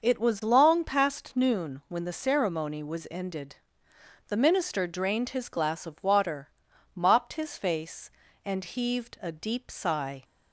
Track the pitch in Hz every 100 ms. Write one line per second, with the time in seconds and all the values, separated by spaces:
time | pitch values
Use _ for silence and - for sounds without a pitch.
0 | 220 233 233 208 220 240 311 339 330 277
1 | 277 - - 254 254 208 160 135 _ 175
2 | 175 170 262 294 220 165 151 151 147 160
3 | 160 175 185 165 139 - _ _ _ _
4 | - - _ 208 277 370 - 202 180 175
5 | 190 214 247 262 - 175 156 160 165 147
6 | 190 202 190 147 139 _ _ _ _ -
7 | 175 233 - - 311 - 185 160 160 -
8 | - _ _ _ 202 190 185 - 240 247
9 | 233 - 170 160 214 240 - - 180 151
10 | 135 139 - _ _